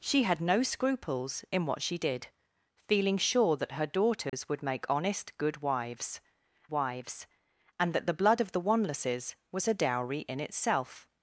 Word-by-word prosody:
She 275 -2 +4
had 175 -7 +1
no 180 +8 +4
scruples 170 - -1
in 185 -4 +1
what 135 - -2
she 175 -1 -1
did, 125 -5 -2 0.6
feeling 195 -2 +3
sure 220 -5 +5
that - - -4
her 155 - -1
daughters 170 - 0
would 145 0 -3
make 135 -2 -3
honest, 190 +9 -1
good 150 0 -2
wives 125 -4 -3 0.5
wives, 130 -4 -3 0.5
and 175 -1 +2
that - - -1
the 175 - +2
blood 210 +8 +5
of 205 -5 -1
the 180 - 0
Wanlesses 145 - 0 0.2
was 190 +2 -1
a 225 - +4
dowry 135 -5 0
in 130 -1 -6
itself. 150 - -1
160 Hz, 165 wpm, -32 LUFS, 135-200 Hz, 0.6 s, sure